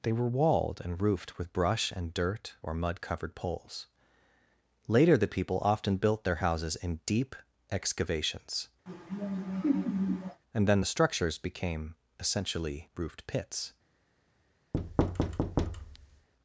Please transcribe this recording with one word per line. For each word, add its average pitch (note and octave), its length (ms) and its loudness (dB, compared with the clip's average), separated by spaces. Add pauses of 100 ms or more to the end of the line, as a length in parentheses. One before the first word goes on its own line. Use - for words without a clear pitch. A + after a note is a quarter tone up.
They A2+ 80 0
were A#2+ 180 2
walled A#2+ 540 2
and F2 160 -4
roofed G2+ 380 0
with - 160 -6
brush F#2 380 2
and F2 220 -6
dirt F#2+ 500 -2
or D#2 100 -4
mud E2+ 280 -2
covered - 340 -6
poles. - 520 -8 (1000)
Later C#3 300 8
the G2+ 100 4
people F#2 320 0
often G#2 380 2
built G#2+ 260 2
their E2+ 180 2
houses E2 340 0
in E2+ 300 -4
deep A#2 300 0 (340)
excavations, - 1000 -4 (1800)
and G#2 140 4
then G2+ 120 6
the F#2 80 2
structures - 520 0
became D#2+ 580 -6 (240)
essentially E2 760 -4
roofed E2 320 -6
pits. - 460 -6 (2750)